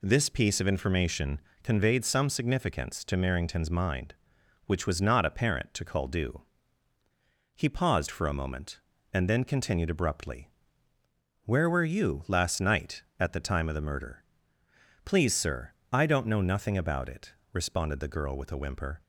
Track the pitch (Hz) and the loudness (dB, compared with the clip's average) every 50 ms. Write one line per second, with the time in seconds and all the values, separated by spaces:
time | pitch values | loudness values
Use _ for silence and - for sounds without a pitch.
0 | - 98 113 147 147 - - - 113 104 98 - 92 98 101 90 - 104 92 92 | 4 4 4 4 4 0 0 2 2 2 2 2 2 0 0 0 0 0 2 2
1 | 90 82 - - 76 69 71 71 - _ _ _ - - 113 104 92 110 123 127 | 2 0 0 -2 -2 -4 -4 -6 -8 _ _ _ -2 0 2 4 4 4 2 2
2 | 107 - - 131 143 139 - - 117 120 131 131 - - - - 62 - - - | 0 0 0 0 0 0 -2 -2 -2 0 -2 0 -2 -4 -6 -4 -8 -8 -8 -12
3 | - - 92 92 92 92 90 87 87 85 - 82 80 78 87 87 92 87 69 64 | -6 -2 0 2 2 2 2 2 0 0 -2 -2 -2 0 -2 -2 -2 -2 -4 -6
4 | - - - _ _ _ _ _ _ _ _ _ _ - 101 90 - - 90 87 | -10 -12 -18 _ _ _ _ _ _ _ _ _ _ 0 0 0 2 -2 0 2
5 | 98 107 120 123 87 76 - - 120 117 82 64 - - _ - - - - 76 | 4 4 4 4 2 0 0 0 0 0 0 -2 -4 -8 _ -12 -12 -4 -4 -4
6 | 67 65 69 85 73 60 - - - _ _ _ _ _ _ _ _ _ _ _ | -4 -2 -2 -2 -4 -4 -6 -12 -20 _ _ _ _ _ _ _ _ _ _ _
7 | _ _ _ _ _ _ _ _ _ _ _ - - 143 - - 180 175 127 85 | _ _ _ _ _ _ _ _ _ _ _ -2 -2 0 0 0 2 2 2 2
8 | 69 - - - 87 73 71 69 67 67 64 64 - - - - _ _ _ _ | 0 -2 -4 -4 -2 -2 -2 -2 -4 -6 -8 -10 -12 -14 -18 -20 _ _ _ _
9 | _ _ - 95 92 90 110 120 127 - 143 135 - - 104 85 82 82 82 80 | _ _ 0 0 2 2 2 2 0 0 -2 -2 0 0 0 0 0 0 -2 0
10 | 87 80 73 - - - 60 62 - _ _ _ _ _ _ _ _ _ _ _ | 0 -2 -2 -4 -10 -12 -12 -12 -14 _ _ _ _ _ _ _ _ _ _ _
11 | _ _ _ _ _ _ _ _ _ - 113 143 165 170 175 175 170 156 170 208 | _ _ _ _ _ _ _ _ _ 0 2 2 4 4 4 2 2 2 0 2
12 | 214 98 69 71 80 - 95 90 90 87 - - 90 98 107 87 - - - - | 2 2 0 -2 -2 0 2 2 2 2 0 0 2 2 2 2 0 -6 -14 -18
13 | _ _ _ _ 92 85 - 82 - - 98 82 80 80 78 76 76 76 71 67 | _ _ _ _ -2 0 0 -4 -2 0 0 0 2 0 -2 -2 -2 -2 -4 -4
14 | 65 60 57 - _ _ _ _ _ _ _ _ _ _ _ _ _ _ _ _ | -6 -10 -14 -18 _ _ _ _ _ _ _ _ _ _ _ _ _ _ _ _
15 | _ - 196 190 151 117 - - - 82 67 60 60 - _ _ _ _ - 131 | _ 2 4 4 4 4 2 0 0 -2 -2 -4 -8 -14 _ _ _ _ 2 2
16 | 156 151 151 135 123 110 110 104 95 90 95 104 - - 101 95 82 82 73 67 | 4 4 4 2 2 2 2 2 4 2 2 0 0 0 0 0 0 0 -2 -2
17 | 64 62 64 - - - - _ _ _ - 90 - - _ 92 80 76 73 67 | -4 -6 -10 -14 -18 -20 -20 _ _ _ -4 -4 -4 -2 _ -2 0 0 -2 -4
18 | 76 71 - 80 73 69 67 67 69 - 78 69 71 69 67 - 69 69 73 - | -4 -6 -4 -4 -4 -2 -4 -6 -6 -6 -6 -6 -6 -6 -6 -6 -6 -8 -8 -10
19 | _ | _